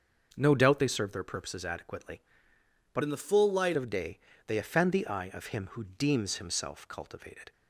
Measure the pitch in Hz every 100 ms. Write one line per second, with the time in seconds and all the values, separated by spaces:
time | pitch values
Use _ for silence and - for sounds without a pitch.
0 | _ _ _ - 143 135 131 147 131 -
1 | 101 98 - 98 - 92 87 85 - 90
2 | - 82 _ _ _ _ _ _ _ -
3 | 147 139 - 208 208 190 185 156 127 101
4 | 82 - _ - - 110 - 170 180 190
5 | - 98 92 90 - 113 92 - 98 92
6 | 143 139 98 - 107 - 71 71 - -
7 | - - - - - _